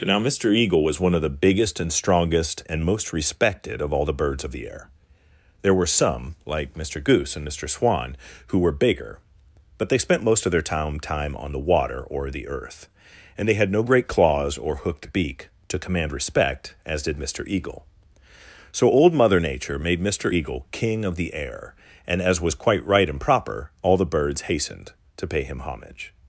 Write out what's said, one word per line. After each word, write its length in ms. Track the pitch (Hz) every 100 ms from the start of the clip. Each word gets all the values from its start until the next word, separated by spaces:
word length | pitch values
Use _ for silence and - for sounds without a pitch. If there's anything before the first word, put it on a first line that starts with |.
Now 140 | 90 101
Mister 340 | 113 - 113
Eagle 320 | 107 113 85
was 160 | 78 73
one 140 | 90
of 80 | 87
the 80 | 76
biggest 500 | 69 95 95 110 -
and 140 | 85
strongest 680 | - - 90 85 82 80 - -
and 180 | 80 80
most 260 | 107 -
respected 680 | 82 80 - 113 95 - 57
of 100 | 73
all 140 | 73 76
the 80 |
birds 320 | 71 73 69 67
of 60 |
the 140 | 62 55
air. 240 | - - _ _ _ _ _ _ _
There 120 | 101
were 120 | 92 87
some, 500 | - 123 62 64 - -
like 320 | 78 69 80
Mister 240 | 76 78
Goose 340 | 71 101 69 76
and 80 |
Mister 240 | 73 - 71
Swan, 480 | - 120 82 64 65 - - -
who 120 | 98
were 120 | 87
bigger, 480 | 71 127 90 55 - _ _ _ - _ -
but 120 | -
they 80 | -
spent 260 | - 175
most 220 | 110 110 92
of 80 |
their 80 | 85
time 400 | - 80 76 73
time 340 | - 76 73 69
on 160 | 73
the 140 | 69 76
water 360 | 85 65 62
or 300 | - 69 69
the 160 | 69 69
earth, 400 | 69 60 - - _ - - - -
and 80 | 107
they 100 | 107
had 140 | 101
no 140 | 104
great 240 | 120 127 123
claws 500 | - 85 73 71 64
or 200 | 73 69
hooked 340 | 90 82 76
beak 380 | 98 76 67 - _ _
to 100 | 82
command 360 | - 90 78
respect 600 | 67 - - 67 64 - - -
as 180 | 76
did 140 | 80 71
Mister 280 | 69 - -
Eagle. 400 | 95 - - - _ _ _ _ - - - -
So 180 | - 120
Old 240 | 127 175
Mother 280 | 156 113 92
Nature 360 | 80 65 - 71
made 220 | 82 87
Mister 320 | 98 104 -
Eagle 380 | 87 69 64 -
king 340 | - 113 110
of 100 | 101
the 180 | 85 85
air, 420 | 78 69 53 - _ - - -
and 140 | 87
as 180 | 92 90
was 140 | 87
quite 320 | 78 - 98
right 240 | - 98 82
and 100 | 69
proper, 520 | - 127 - 52 76 _
all 160 | 92 92
the 80 |
birds 460 | 85 80 73 71 -
hastened 400 | 80 - 50 50 _ _ -
to 100 | 82
pay 160 | 80
him 160 | 69 65
homage. 540 | 71 57 - - - _